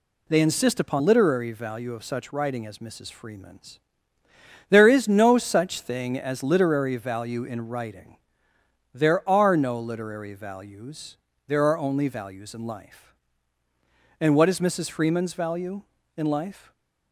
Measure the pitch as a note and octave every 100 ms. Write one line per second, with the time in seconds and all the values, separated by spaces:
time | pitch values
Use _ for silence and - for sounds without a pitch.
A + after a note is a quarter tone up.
0 | _ _ _ D#3 D#3 - B3+ - D#3+ C#3+
1 | D3+ A#3 F#3 B2+ A#2 G#2+ A2 A2 A#2+ A#2
2 | - C3 - C#3+ D3 B2+ G#2+ G#2 A2+ -
3 | - - A#2 G#2 F#2 F2+ - - _ _
4 | _ _ _ _ - - _ G3+ G#3+ C4+
5 | G#3+ G3+ A#3 B3 - F3+ F#3 - - B2
6 | B2 B2+ C3 C3 C3+ F#3 F3 D3 C3+ B2
7 | B2+ A#2 A#2+ A#2+ B2+ A#2 A2+ A#2+ A2+ F#2
8 | - _ _ _ _ _ _ _ _ B2
9 | D#3 E3+ - G3 G#3 E3+ C3 A#2+ A#2 A2+
10 | A2 G#2+ G#2 G2 G#2 F#2+ G2+ G2+ A#2+ D#3
11 | - - _ _ _ D3 D3 E3 C#3 C#3
12 | C#3+ A#2+ G2 F#2+ G#2 A2+ A#2 G#2 E2+ -
13 | _ _ _ _ _ _ _ _ _ _
14 | _ _ D#3 D3 E3 F3+ F3+ - D#3+ -
15 | D#3+ F3 F3+ - E3 F3 F3+ G3+ _ _
16 | _ - D3+ D3 F3+ - _ _ _ _
17 | _